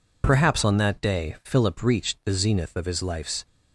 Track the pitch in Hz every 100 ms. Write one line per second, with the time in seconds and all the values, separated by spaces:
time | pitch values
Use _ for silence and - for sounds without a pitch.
0 | _ _ - 135 165 - 107 101 104 98
1 | 107 92 80 - - 131 110 - 117 113
2 | - - - 95 104 101 80 92 87 85
3 | 92 82 73 - - _ _